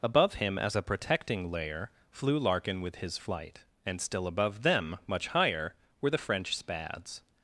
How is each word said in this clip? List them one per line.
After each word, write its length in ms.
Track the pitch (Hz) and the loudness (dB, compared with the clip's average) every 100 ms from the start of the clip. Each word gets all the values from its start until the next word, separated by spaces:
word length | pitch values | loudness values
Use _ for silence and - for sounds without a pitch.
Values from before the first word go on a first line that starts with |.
Above 320 | 117 143 196 | 6 6 4
him, 220 | - 101 95 | 2 0 2
as 180 | 104 | 2
a 60 | 104 | 0
protecting 680 | - 101 - 160 - 107 87 | 0 -4 2 0 2 -2 -2
layer, 400 | 85 78 78 - _ _ | -4 -4 -6 -8 _ _
flew 300 | - 135 151 | -2 2 4
Larkin 420 | 117 90 - 92 | 4 4 2 -2
with 140 | 90 | -4
his 220 | - 90 - | -4 -6 -6
flight, 440 | - 87 80 - _ _ | -4 -6 -6 -16 _ _
and 160 | - 92 | -6 -4
still 260 | - 95 90 | -4 -2 -2
above 360 | 87 104 104 | 2 0 2
them, 340 | 143 156 80 85 | 2 2 0 -8
much 220 | - 90 - | -4 -4 0
higher, 480 | 170 175 82 78 - _ _ | 2 2 0 -4 -8 _ _
were 80 | 139 | -2
the 80 | |
French 400 | 147 - 98 92 | 0 0 -2 -2
Spads. 680 | - - 82 78 - 87 - _ _ | -6 -6 -6 -6 -10 -10 -14 _ _